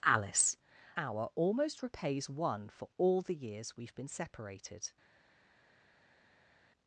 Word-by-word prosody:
"Alice, 100 -4 +7 0.4
hour 110 +2 -1
almost 255 - +2
repays 145 - -2
one 135 -9 -2
for - - -13
all 185 +1 +6
the 185 0 -3
years 115 -6 -8
we've 120 -1 -11
been 125 +3 -8
separated. 110 - -8
140 Hz, 105 wpm, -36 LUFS, 110-180 Hz, 0.4 s, Alice